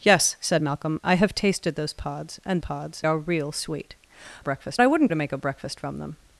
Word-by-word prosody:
"Yes," 195 -6 +7
said 165 -3 +2
Malcolm, 155 +2 -2
"I 180 +1 +5
have 210 +1 +3
tasted 185 -5 +1
those 150 0 -4
pods, 145 +3 -9
and 185 -3 0
pods 150 0 -8
are 155 0 +3
real 155 -2 -2
sweet; - - -6 0.5
breakfast 140 - -1
I 245 - +9
wouldn't 295 -2 +5
to - - 0
make 145 -3 -2
a - - -1
breakfast 135 0 -6
from 70 +1 -8
them." 75 -1 -10
155 Hz, 205 wpm, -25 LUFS, 145-180 Hz, 0.5 s, I